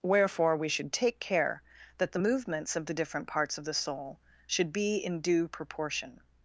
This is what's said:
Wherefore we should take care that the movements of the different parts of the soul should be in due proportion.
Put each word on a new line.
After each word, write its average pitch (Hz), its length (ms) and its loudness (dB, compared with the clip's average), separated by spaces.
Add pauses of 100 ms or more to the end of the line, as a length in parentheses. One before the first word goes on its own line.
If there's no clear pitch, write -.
Wherefore 185 540 4
we 156 100 -2
should 143 240 -2
take - 280 0
care 160 420 0 (360)
that 180 140 0
the 185 80 -2
movements 190 640 0
of 160 100 -4
the 165 80 -4
different 156 340 -4
parts 151 280 0
of 151 80 -10
the 151 100 -4
soul 139 440 -4 (280)
should 170 260 0
be 208 260 0
in 175 220 -2
due 170 280 2
proportion. - 720 -8 (240)